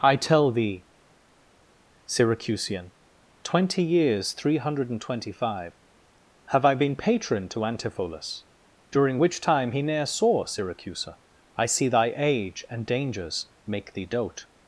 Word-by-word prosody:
I 135 0 +8
tell 150 -1 +5
thee, 105 -6 -2 1.2
Syracusian, 110 -6 0 0.5
twenty 185 +2 +2
years 160 - +3
three 150 +2 +1
hundred 145 -4 -2
and 110 -2 -5
twenty 115 -4 -6
five 90 -6 -4 0.7
Have 135 +1 +2
I 140 -1 +8
been 140 0 +1
patron 220 - 0
to 115 - -4
Antipholus, 110 0 -5 0.5
During 140 -1 +3
which 175 +2 +3
time 135 -8 +2
he 140 - 0
ne'er 150 -1 0
saw 230 - +3
Syracusa: 90 -2 -6 0.4
I 115 - +1
see 125 +3 +3
thy 115 -1 +4
age 135 -11 0
and 115 -2 -7
dangers 120 - -3 0.2
make 100 -1 -6
thee 95 -1 -7
dote. 115 -1 -4
125 Hz, 135 wpm, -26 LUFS, 110-145 Hz, 1.2 s, I